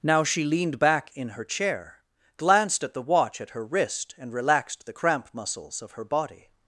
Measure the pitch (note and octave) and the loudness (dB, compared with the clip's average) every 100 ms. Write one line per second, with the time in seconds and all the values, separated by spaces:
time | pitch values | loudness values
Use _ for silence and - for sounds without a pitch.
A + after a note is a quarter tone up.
0 | D3+ D#3+ D3+ - D3 E3 F3 C3 D3 D#3 | 4 2 2 0 0 0 0 2 4 4
1 | - - A#2+ G#2 A2 - G3 A2+ E2 - | -2 -10 -10 -10 -8 -2 -2 -2 -10 -20
2 | _ _ _ - D#3+ G3+ G#3 - C#3 C3+ | _ _ _ -2 6 6 6 -2 -4 -6
3 | B2 F3 A2+ - G#2 A#2+ A2 F3+ C3+ - | 2 4 4 -2 -10 -8 -2 0 0 -4
4 | - - B2 A#2+ C3+ D3 - - - - | -10 -12 -8 -2 2 2 2 -14 -14 -2
5 | E3+ C#3+ - A#2 G2+ - F2 - A2 - | 0 0 -6 -10 -8 -10 -12 -14 -14 -14
6 | G#2 D3 D3+ F2+ _ _ | -4 -2 -4 -12 _ _